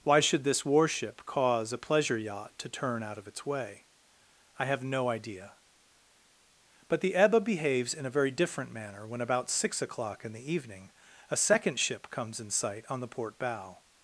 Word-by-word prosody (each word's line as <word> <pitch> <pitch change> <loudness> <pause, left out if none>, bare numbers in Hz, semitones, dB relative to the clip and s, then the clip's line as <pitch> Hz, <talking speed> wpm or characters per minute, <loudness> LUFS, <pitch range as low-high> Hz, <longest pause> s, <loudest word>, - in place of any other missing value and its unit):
Why 145 +1 +8
should 150 0 +4
this 140 -1 +2
warship 155 +2 +2
cause 120 -4 +2
a 125 - -4
pleasure 155 -3 +2
yacht 105 -1 -8
to - - -8
turn 120 -5 -3
out 105 0 -9
of 105 - -17
its 105 - -10
way? 130 -8 -5 0.7
I 135 - -1
have 135 -1 -1
no 130 -1 0
idea. 110 -4 -6 1.3
But 165 -1 +1
the 185 0 +1
Ebba 210 +5 +8
behaves 150 - +1
in 150 -4 -7
a 130 - -9
very 140 -2 +4
different 160 -2 -2
manner 105 -2 -11
when 120 +2 -7
about 125 +1 0
six - - +2
o'clock - - -6
in 115 - -9
the 125 +9 -7
evening 105 - -6 0.4
a - - -2
second - - +5
ship - - 0
comes 110 -1 -6
in 110 -3 -12
sight 100 +2 -1
on 135 -2 -4
the 125 - -8
port 110 -1 -8
bow. 110 -8 -6
125 Hz, 190 wpm, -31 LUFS, 110-145 Hz, 1.3 s, Why